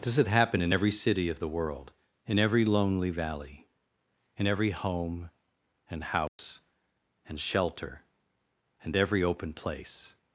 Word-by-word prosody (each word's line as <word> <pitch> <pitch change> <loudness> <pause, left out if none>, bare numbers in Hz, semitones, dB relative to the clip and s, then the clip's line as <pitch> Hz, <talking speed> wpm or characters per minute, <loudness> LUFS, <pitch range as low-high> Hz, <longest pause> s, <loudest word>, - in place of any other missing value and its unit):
Does 120 -1 -2
it 145 -6 +6
happen 110 -3 +4
in 85 +1 +2
every 100 +2 +4
city 105 -4 +1
of 80 - -6
the 80 - -3
world, 75 -4 -5 0.3
in 105 -2 +1
every 110 +2 +5
lonely 95 -3 +2
valley, 75 -4 -7 0.7
in 100 - 0
every 105 +1 +2
home 85 -2 -4 0.6
and - - -8
house - - -3 0.7
and 75 -1 -10
shelter - - -2 0.8
and - - -6
every 100 -1 +3
open 85 -3 -2
place. 80 - -9
95 Hz, 140 wpm, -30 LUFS, 85-105 Hz, 0.8 s, it